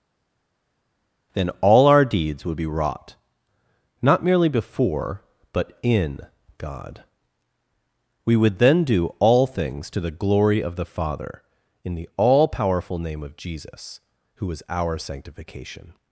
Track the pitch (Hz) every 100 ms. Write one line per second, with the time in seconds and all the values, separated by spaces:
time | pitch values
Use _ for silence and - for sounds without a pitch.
0 | _ _ _ _ _ _ _ _ _ _
1 | _ _ _ 95 87 - 98 113 143 143
2 | 131 101 78 73 87 80 80 78 76 -
3 | - - _ _ _ _ _ _ _ _
4 | 127 175 180 180 165 123 - - 117 76
5 | - 101 _ _ _ 92 - _ 120 110
6 | 78 67 - _ _ _ 76 69 50 -
7 | _ _ _ _ _ _ _ _ _ _
8 | _ _ - 117 110 90 123 170 147 98
9 | 85 - 107 123 135 - 71 71 - 104
10 | 85 76 98 101 104 104 87 87 85 -
11 | 78 69 - - _ _ _ _ 92 85
12 | 85 - 113 139 151 - 101 90 - 87
13 | 82 76 73 71 90 78 - - - -
14 | _ _ _ _ 95 78 - 87 87 80
15 | - 69 - 71 78 - - 82 82 -
16 | _